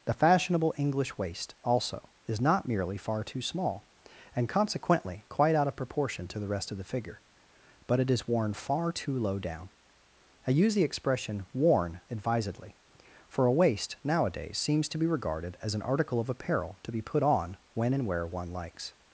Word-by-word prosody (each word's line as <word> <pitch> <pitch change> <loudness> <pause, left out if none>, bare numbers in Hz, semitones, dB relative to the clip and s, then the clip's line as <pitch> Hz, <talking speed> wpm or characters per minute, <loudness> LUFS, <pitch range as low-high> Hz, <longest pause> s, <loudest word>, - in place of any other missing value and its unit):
The 115 - +1
fashionable 165 +2 +5
English 140 -4 -1
waist, 95 -2 -5
also, 120 0 0 0.2
is 110 0 -3
not 160 +6 +4
merely 100 -4 -1
far 110 +2 -3
too 130 - -7
small, - - -3 0.5
and 120 -1 0
consequently 175 - +1
quite 150 +2 +4
out 145 -2 +4
of - - -4
proportion 130 - -3
to 105 +3 -7
the 100 - -5
rest 100 +1 -3
of 105 - -6
the 95 - -9
figure, 125 -3 -6 0.7
but 125 +2 +3
it 130 0 +2
is 125 -3 +2
worn 110 -3 +1
far 165 +10 -1
too 140 -6 -3
low 100 -4 -1
down. 90 -1 -7 0.8
I - - +5
use 200 +10 +5
the 195 -4 +5
expression 125 -9 -2
'worn' 110 - +3
advisedly, 115 -2 -3 0.5
for 130 - +1
a 125 - +6
waist 145 - +3
nowadays - - 0
seems 150 0 +2
to 155 - -5
be 160 - +2
regarded 90 - -2
as 110 -1 -2
an 105 - -2
article 130 +1 0
of 115 +2 -2
apparel 125 - -2
to 115 - -8
be 115 -1 -3
put 150 +6 0
on 95 - +2 0.2
when 115 +2 +1
and 135 -2 +1
where 85 -3 -1
one 90 0 -7
likes. 85 -2 -8
120 Hz, 185 wpm, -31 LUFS, 100-145 Hz, 0.8 s, a